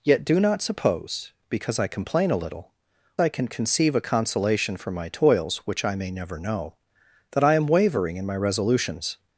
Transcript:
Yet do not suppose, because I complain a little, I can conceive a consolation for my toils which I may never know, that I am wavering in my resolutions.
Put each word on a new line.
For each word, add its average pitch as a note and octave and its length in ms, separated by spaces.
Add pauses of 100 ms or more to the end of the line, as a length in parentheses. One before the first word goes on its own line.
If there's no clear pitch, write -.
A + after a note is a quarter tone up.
Yet C#3+ 220
do E3 140
not G#3 220
suppose, - 680 (180)
because A2+ 280
I G#2 100
complain E3 440
a A2 60
little, E2 340 (480)
I E3+ 100
can B2+ 180
conceive C#3 480
a A#2 60
consolation G#2+ 760
for - 140
my E2+ 180
toils G2+ 560
which - 180
I G2+ 120
may F#2+ 160
never F2+ 280
know, F2 360 (560)
that C#3 120
I D3+ 120
am D#3 120
wavering D3 500
in F#2+ 100
my G2 100
resolutions. G2+ 840 (180)